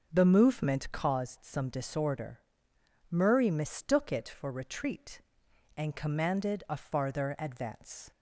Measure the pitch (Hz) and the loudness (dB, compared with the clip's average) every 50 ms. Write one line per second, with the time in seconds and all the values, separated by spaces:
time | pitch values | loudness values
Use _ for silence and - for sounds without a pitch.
0 | _ _ 160 185 185 185 185 196 233 262 247 - - 139 135 135 - - - - | _ _ 4 6 6 8 8 8 8 6 6 2 -2 -2 0 -2 -4 -6 -8 -2
1 | - 147 135 131 127 - - _ - - - 147 131 131 - 131 123 - - 160 | 0 0 0 0 -4 -6 -10 _ -20 -6 -4 -4 -4 -4 -6 -8 -8 -6 -4 -2
2 | 156 147 139 123 110 110 117 _ _ _ _ _ _ _ _ _ _ _ _ _ | -2 -2 -2 -4 -8 -12 -12 _ _ _ _ _ _ _ _ _ _ _ _ _
3 | _ _ 170 170 185 208 233 269 254 208 160 151 151 - - - - - 277 294 | _ _ 0 2 4 4 6 4 4 2 2 0 -2 -4 -8 -14 0 2 2 2
4 | 294 - 151 117 - - - - - 139 123 131 131 _ - - - 285 - - | 2 0 -6 -6 -6 -8 -14 -8 -8 -6 -6 -6 -8 _ -10 -6 -6 -6 -6 -6
5 | _ - - - _ _ _ _ _ _ _ _ _ _ _ - 156 151 147 - | _ -18 -18 -20 _ _ _ _ _ _ _ _ _ _ _ -6 -6 -6 -4 -4
6 | - 151 147 156 160 170 190 196 196 202 208 190 - - 151 135 - - - 147 | -4 -2 -2 0 0 0 0 0 -2 -2 -4 -4 -6 -8 -8 -8 -6 -4 -2 -2
7 | 139 135 131 156 139 139 143 - 156 151 123 - 123 110 - _ - - - - | -2 -2 -2 -2 -4 -4 -4 -6 -8 -10 -6 -6 -8 -8 -8 _ -18 -18 -18 -18
8 | - - _ _ | -18 -20 _ _